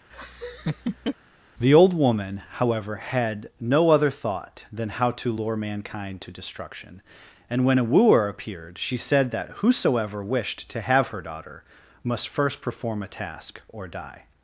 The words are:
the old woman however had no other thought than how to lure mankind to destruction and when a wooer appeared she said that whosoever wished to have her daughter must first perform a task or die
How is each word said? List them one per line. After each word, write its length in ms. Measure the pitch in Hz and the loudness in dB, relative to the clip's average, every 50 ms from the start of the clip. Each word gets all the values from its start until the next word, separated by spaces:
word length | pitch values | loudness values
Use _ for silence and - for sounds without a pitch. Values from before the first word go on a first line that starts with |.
| _ _ - - - - - - 480 494 494 - - - - - - 240 - - - - - _ _ _ _ _ _ _ _ - | _ _ -18 -18 -18 -18 -16 -14 -14 -14 -14 -6 -6 -6 -6 -4 -6 -8 -8 -4 -6 -8 -8 _ _ _ _ _ _ _ _ 0
the 140 | 113 131 143 | 4 8 8
old 220 | 160 180 196 180 | 8 8 8 6
woman 480 | 160 147 123 113 104 98 95 98 98 - - | 2 2 2 2 2 -2 -6 -8 -10 -12 -14
however 460 | - - 127 120 113 110 101 104 107 | -2 0 0 0 0 -2 -4 -6 -8
had 520 | 98 - - 131 127 120 113 110 104 104 - _ _ | -8 -6 -2 0 0 0 0 -2 -6 -10 -14 _ _
no 300 | 117 117 135 151 170 165 | -2 2 4 4 6 6
other 220 | 156 147 147 143 | 6 6 6 2
thought 540 | - - - 113 95 87 - - _ - - - | 0 -2 -4 -4 -4 -4 -8 -12 _ -20 -18 -14
than 180 | 107 104 117 104 | -8 -6 -6 -6
how 200 | - - 127 123 | -2 0 0 0
to 240 | 117 - - 123 | 0 -2 -4 -4
lure 220 | 113 107 107 110 110 | -2 -2 -4 -4 -4
mankind 680 | 110 104 104 104 104 101 - - 104 101 98 95 90 | -4 -4 -4 -6 -8 -8 -8 -8 -8 -8 -8 -10 -12
to 100 | - - | -12 -14
destruction 680 | 90 - - - - - 87 80 - - - 85 90 92 _ _ - - - - - _ _ _ | -14 -12 -12 -12 -10 -10 -12 -12 -12 -16 -18 -18 -20 -20 _ _ -20 -20 -20 -20 -20 _ _ _
and 160 | 123 127 127 | 0 2 4
when 140 | 131 131 127 | 4 4 4
a 60 | 120 | 2
wooer 420 | 113 127 185 240 226 160 117 104 | 4 6 6 8 8 6 6 4
appeared 500 | 101 98 - - 113 98 82 82 85 87 | 2 -4 -8 -10 -10 -10 -10 -12 -16 -10
she 200 | - - - 127 | -8 -6 -4 -4
said 340 | 120 - - 143 139 135 123 | -4 -2 2 2 2 2 0
that 200 | 113 101 87 - - - | -2 -6 -6 -8 -6 0
whosoever 600 | - 233 247 - - 160 127 117 107 104 101 104 | 2 2 4 4 2 2 2 2 0 -2 -6 -8
wished 480 | 101 101 127 123 107 - - - - - | -4 -2 -2 -2 -2 -4 -8 -10 -12 -10
to 100 | - 113 | -10 -8
have 280 | 95 113 127 135 131 - | 0 4 4 4 4 2
her 120 | - 98 | -6 -10
daughter 420 | 80 82 80 80 80 76 73 80 _ _ - - _ _ _ _ | -10 -10 -12 -12 -12 -14 -18 -20 _ _ -20 -20 _ _ _ _
must 240 | _ 120 120 - - | _ -4 -4 -4 -4
first 340 | - - - 143 139 - - | -4 0 0 0 0 0 -4
perform 420 | - 123 - - - 117 107 104 | -6 -6 -6 -4 -6 -6 -4 -6
a 40 | 98 | -8
task 540 | 95 - - 101 87 80 - - - - - _ - | -8 -8 -8 -8 -8 -8 -12 -12 -14 -14 -16 _ -16
or 180 | - 110 95 | -12 -12 -12
die 380 | 85 87 92 76 73 - - - _ _ _ | -10 -10 -12 -12 -12 -16 -20 -20 _ _ _